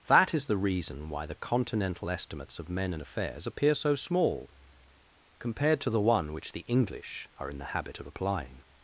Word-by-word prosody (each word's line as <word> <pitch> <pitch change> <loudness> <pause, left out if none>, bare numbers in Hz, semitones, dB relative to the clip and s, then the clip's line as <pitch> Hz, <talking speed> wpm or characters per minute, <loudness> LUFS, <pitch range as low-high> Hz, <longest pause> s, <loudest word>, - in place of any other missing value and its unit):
That 185 - +9
is 145 -3 +2
the 105 - +2
reason 85 -7 -1
why 75 0 -4
the - - -8
continental 105 -8 -1
estimates 90 -1 -5
of 85 0 -9
men 90 0 -1
and 80 - -6
affairs - - -4
appear 150 +1 +3
so 150 0 +3
small, 180 +6 +2 0.9
compared 140 +6 +2
to - - +1
the 110 -1 +2
one 100 -9 +4
which 80 - -6
the - - -8
English 120 -2 0
are 70 - -6
in 70 - -8
the 70 - -9
habit - - -4
of - - -10
applying. 80 -10 -4
95 Hz, 190 wpm, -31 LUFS, 80-125 Hz, 0.9 s, That